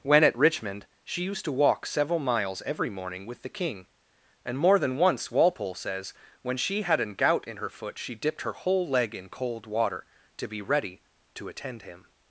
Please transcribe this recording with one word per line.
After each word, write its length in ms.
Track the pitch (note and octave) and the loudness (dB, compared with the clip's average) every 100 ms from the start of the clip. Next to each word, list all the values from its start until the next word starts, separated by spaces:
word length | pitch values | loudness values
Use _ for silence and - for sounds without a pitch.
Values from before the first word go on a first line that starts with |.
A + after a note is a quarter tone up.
When 200 | C3+ D3+ | 6 6
at 140 | D3+ A#2 | 6 6
Richmond 500 | D3+ - G#2+ G2+ - _ | 2 4 -6 -8 -12 _
she 200 | - - | -10 -6
used 220 | F3+ G3 | -4 -4
to 60 | - | -4
walk 340 | C3 C#3+ A2 | 4 4 4
several 340 | - D#3 D3 E3+ | -2 -2 0 0
miles 420 | C3+ A#2+ G2 F#2+ | 2 0 0 -4
every 260 | A#2 D#3 D3+ | -6 -4 -4
morning 360 | G2 F#2 F2+ | -4 -6 -8
with 180 | G2+ B2 | -10 -10
the 60 | - | -10
King; 380 | - F3 G2 F2+ _ _ _ _ _ | -4 -4 -4 -14 _ _ _ _ _
and 140 | - C3 | -6 2
more 220 | E3+ G3 | 4 4
than 180 | C#3+ C3 | 2 4
once, 320 | F3+ C3+ - | 2 2 -2
Walpole 440 | A#2+ E3+ - G2 | 4 4 4 -6
says, 380 | F2+ G#2 F#2+ F#2+ - - _ | -4 -4 -4 -8 -16 -20 _
when 160 | B2 B2+ | -6 -2
she 240 | - G3+ | -2 -2
had 180 | F3+ D3+ | 0 0
an 140 | G#2+ | 0
gout 320 | G2 C3+ E3+ - | 2 2 2 -2
in 100 | G#2 | -8
her 120 | G2+ | -8
foot, 280 | - G#2+ - | -6 -8 -8
she 180 | - | -10
dipped 260 | G#2+ D3 D3+ | -4 -4 -2
her 120 | A#2 | -6
whole 340 | - F#3 F#3+ E3+ | -2 0 0 2
leg 260 | C3 A#2 | 0 0
in 160 | G#2 F#2 | -6 -12
cold 380 | - B2+ A#2 G#2+ | -6 -4 -4 -4
water 380 | G#2+ G#2+ F#2 - _ _ - | 0 0 0 -12 _ _ -10
to 100 | A2+ | -8
be 140 | G#2+ | -6
ready 400 | G2+ C#3+ G#2 F2 _ _ _ | 0 0 0 -12 _ _ _
to 120 | - G2 | -10 -10
attend 360 | - C3 A#2 | -8 -10 -10
him. 240 | G2 F2 F2 _ _ | -14 -16 _ _ _